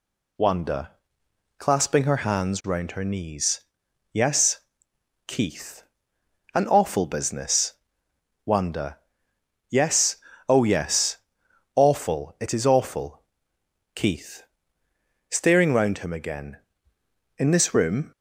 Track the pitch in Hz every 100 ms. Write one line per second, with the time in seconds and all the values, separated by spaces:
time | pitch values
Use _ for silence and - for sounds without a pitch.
0 | _ _ _ - 104 90 78 71 69 _
1 | _ _ _ _ _ _ - 139 - 147
2 | 135 139 107 101 92 98 98 87 87 -
3 | 98 98 82 76 - - _ _ _ _
4 | _ 107 127 143 - - _ _ _ _
5 | _ _ - - 92 - - - _ _
6 | _ _ _ _ _ 170 - 202 202 -
7 | 82 76 69 73 67 - - _ _ _
8 | _ _ _ _ - 104 90 78 71 -
9 | _ _ _ _ _ _ _ 123 151 -
10 | - - - - - 131 113 90 73 -
11 | - - _ _ _ _ _ - 143 143
12 | - 78 73 _ 113 113 131 131 - -
13 | 69 - _ _ _ _ _ _ _ -
14 | 107 80 - - _ _ _ _ _ _
15 | _ _ _ - 170 175 170 120 104 98
16 | 87 82 82 73 71 71 _ _ _ _
17 | _ _ _ - 139 170 - 120 82 110
18 | 156 _